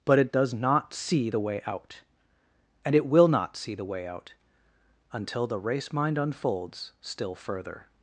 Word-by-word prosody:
But 140 -2 +7
it 135 -2 +3
does 130 -1 +2
not 130 +6 +2
see 140 -10 0
the 110 - 0
way 105 -1 -3
out! - - -8 0.8
And 145 - +2
it 150 -1 +6
will 165 +5 +9
not 155 - +1
see 110 - -7
the 100 - -8
way 95 -2 -7
out, 90 0 -12 0.8
until 120 +4 -4
the 115 -4 -4
race 120 - -3
mind 150 0 0
unfolds 145 - -4
still 90 - -7
further. 95 0 -9
125 Hz, 170 wpm, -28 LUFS, 100-145 Hz, 0.8 s, will